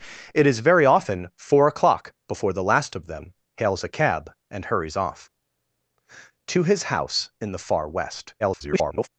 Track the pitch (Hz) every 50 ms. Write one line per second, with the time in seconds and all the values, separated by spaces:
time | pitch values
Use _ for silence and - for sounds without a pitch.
0 | - - - - - - - 156 147 143 123 110 113 156 180 175 147 131 151 190
1 | - - 98 90 90 87 _ _ - - 143 143 143 151 - - - 170 104 -
2 | _ - _ _ _ - 101 - - 98 90 95 92 98 113 143 143 - - 95
3 | 80 82 80 73 78 90 _ _ _ _ _ - 117 101 98 - - - - -
4 | 156 131 87 80 76 - _ _ _ _ - 98 92 - 117 95 80 80 - 98
5 | 95 80 - - - _ _ _ _ _ _ _ _ _ _ _ _ _ _ _
6 | _ _ - - - _ _ _ _ - - 180 165 165 208 - - - 123 85
7 | 71 - - - - - _ _ 113 104 95 98 - - 101 82 76 76 80 92
8 | 78 - - - - - _ _ 107 98 92 - - 73 73 - 82 73 - -
9 | 120 - _